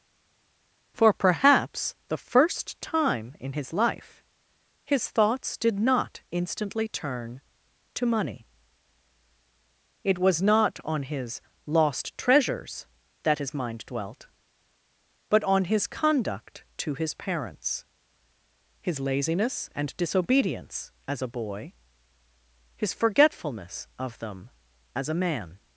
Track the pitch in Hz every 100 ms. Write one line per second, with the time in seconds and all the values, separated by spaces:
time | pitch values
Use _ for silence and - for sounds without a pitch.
0 | _ _ _ _ _ _ _ _ _ -
1 | 226 - 190 170 285 247 120 - - -
2 | _ 160 - 247 330 - - - - 320
3 | 285 123 113 143 135 139 135 170 226 101
4 | - - _ _ _ _ _ _ - 277
5 | - - 214 254 - - 233 202 233 247
6 | - - _ 175 175 - 202 220 220 -
7 | 143 123 117 123 _ _ _ _ _ -
8 | 240 226 156 90 - _ _ _ _ _
9 | _ _ _ _ _ _ _ _ _ _
10 | 175 180 185 160 196 214 214 - - 156
11 | 131 147 120 - _ _ - 160 151 -
12 | - - - 254 247 104 - - - _
13 | _ _ 160 147 135 143 123 113 - 120
14 | 101 123 - _ _ _ _ _ _ _
15 | _ _ _ 208 190 190 175 214 - -
16 | 311 294 170 98 - - _ - - 139
17 | 160 - - 170 110 76 - - - _
18 | _ _ _ _ _ _ _ _ - 143
19 | 135 135 139 170 240 - - - 147 -
20 | 170 185 175 262 208 107 80 - - _
21 | - 139 123 120 107 101 147 _ _ _
22 | _ _ _ _ _ _ _ _ 202 -
23 | 226 196 302 - 156 113 90 - - -
24 | 131 - 110 95 110 _ _ _ _ 123
25 | 135 165 180 135 85 98 _